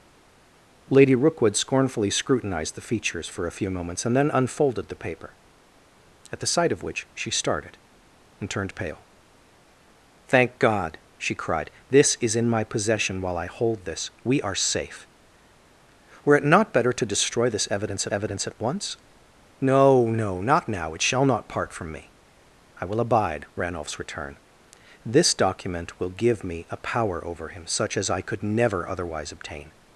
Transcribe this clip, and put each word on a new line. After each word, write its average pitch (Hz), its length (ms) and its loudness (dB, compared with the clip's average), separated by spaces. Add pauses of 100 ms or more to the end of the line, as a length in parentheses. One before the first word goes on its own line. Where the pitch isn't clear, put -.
(920)
Lady 135 240 8
Rookwood 120 400 2
scornfully 127 540 0
scrutinized 98 680 -2
the - 60 -14
features 101 460 -4
for - 180 -6
a 82 120 -6
few 101 120 -4
moments, 87 360 -6
and 120 120 2
then 147 140 2
unfolded 127 580 0
the 92 60 -8
paper, - 400 -12 (960)
at - 80 -10
the 120 60 -4
sight 170 260 2
of 87 100 -6
which 82 300 -8
she - 180 -8
started, - 460 -4 (640)
and 104 80 -8
turned 98 260 -6
pale. - 300 -10 (1200)
"Thank 123 300 4
God!" 101 400 0 (220)
she - 160 -6
cried, 80 360 -4 (200)
"this 139 300 6
is 113 140 0
in 117 140 2
my 113 140 2
possession 104 580 -2
while 90 160 -4
I 85 80 -4
hold 110 400 -4
this, - 240 -8 (140)
we 131 200 2
are 95 120 -4
safe. - 520 -4 (1160)
Were 147 120 8
it 143 100 2
not 180 280 4
better 123 200 4
to - 120 -2
destroy 117 440 0
this 104 200 -2
evidence 101 400 -4
evidence 101 380 -4
at - 140 -10
once? 139 360 -4 (640)
No, 135 460 6
no, 107 340 -2
not 135 280 2
now 82 260 -4
it 90 60 -8
shall 131 240 2
not 123 240 2
part 90 240 -6
from 82 180 -10
me. - 220 -14 (680)
I 92 40 -4
will 104 160 -2
abide 104 460 0 (100)
Ranulph's 87 420 -6
return. 69 400 -10 (680)
This 131 300 4
document 92 640 -2
will 92 240 -4
give 117 220 2
me 85 240 -8
a 101 80 -8
power 98 480 -2
over 82 240 -8
him 82 180 -14
such - 300 -2
as 98 120 -2
I 95 120 0
could 107 240 -8
never 107 440 0
otherwise 82 440 -8
obtain." 76 400 -16 (240)